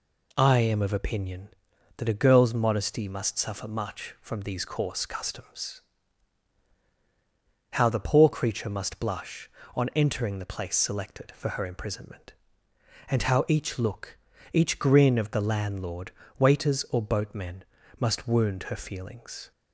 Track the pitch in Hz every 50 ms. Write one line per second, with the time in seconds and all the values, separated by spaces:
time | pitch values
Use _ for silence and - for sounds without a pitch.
0 | _ _ _ _ _ _ _ - 131 139 131 123 117 113 110 104 101 95 104 98
1 | - - 120 101 95 92 90 92 98 101 - _ _ _ _ _ _ _ _ -
2 | 117 113 104 104 - 131 131 127 127 117 117 117 110 110 107 107 - - - -
3 | 107 95 95 98 98 - - - - - 101 - - 113 107 110 104 101 - -
4 | - - - _ _ - 113 104 95 104 95 90 - - - - 104 90 - -
5 | - - - - - - - - - - _ - - - - - _ _ _ _
6 | _ _ _ _ _ _ _ _ _ _ _ _ _ _ _ _ _ _ _ _
7 | _ _ _ _ _ _ _ _ _ _ _ _ _ _ - - 127 117 107 104
8 | - - - 151 156 147 - - - 117 104 - - 107 101 98 98 - - _
9 | - 110 92 85 - - - - - - _ - - - - 127 123 127 - 156
10 | 147 143 - - 123 104 101 95 92 - - - 101 90 - - - - 104 101
11 | 95 - _ - - - - - - 110 - - 98 90 90 - - 107 - -
12 | - - - - _ - - _ _ _ _ _ _ _ _ _ _ _ - -
13 | - - 139 120 - - 131 127 - - 156 151 - - - - 117 107 92 -
14 | - - - _ _ _ _ _ - - - 160 170 - - - - 139 131 143
15 | 143 135 123 117 104 104 - 110 104 107 110 107 104 104 101 98 92 87 85 87
16 | 95 - _ - - - _ - 135 131 143 - - 151 139 135 - - - 123
17 | 107 - 113 104 107 107 - 104 92 87 92 92 - _ _ _ _ - - _
18 | 123 113 - - - 120 117 117 113 104 95 92 - - 117 - - - 98 92
19 | 92 - 120 117 - - - - - - _ _ _ _